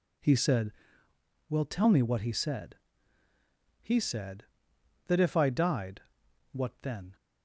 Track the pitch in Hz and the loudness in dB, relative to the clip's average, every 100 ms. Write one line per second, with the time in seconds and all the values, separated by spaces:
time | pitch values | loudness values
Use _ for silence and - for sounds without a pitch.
0 | _ _ - 135 - 123 107 - _ _ | _ _ 2 2 2 0 -2 -10 _ _
1 | _ _ _ _ _ 156 147 - 226 165 | _ _ _ _ _ -4 -4 2 4 4
2 | 117 120 113 110 - 120 90 - _ _ | 4 -2 -2 -4 -4 -6 -10 -20 _ _
3 | _ _ _ _ _ _ _ _ - 240 | _ _ _ _ _ _ _ _ -2 -2
4 | - 113 98 98 - _ _ _ _ _ | 0 -6 -8 -12 -18 _ _ _ _ _
5 | - 175 175 165 139 127 175 127 95 98 | -2 2 2 2 0 2 -2 -2 -6 -12
6 | _ _ _ _ _ 127 127 _ 135 107 | _ _ _ _ _ -6 -6 _ -10 -8
7 | 92 - _ _ | -12 -18 _ _